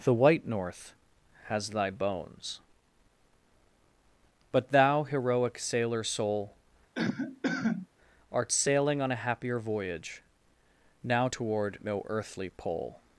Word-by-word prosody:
The 130 - +6
White 145 +7 +7
North 95 -6 -6 0.5
has 105 0 -2
thy 100 -2 0
bones. 95 -1 -5 1.9
But 130 0 +2
thou, 140 +2 +7
heroic 125 -4 0
sailor 115 -1 0
soul, 105 -2 -1 1.8
Art - - 0
sailing 140 0 +4
on 130 -1 +1
a - - +1
happier 120 +1 -2
voyage, 105 -7 -5 0.8
Now 125 +1 +3
toward 110 -5 -2
no 105 -2 -3
earthly 100 -4 -5
pole." 90 - -6
115 Hz, 100 wpm, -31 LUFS, 105-130 Hz, 1.9 s, White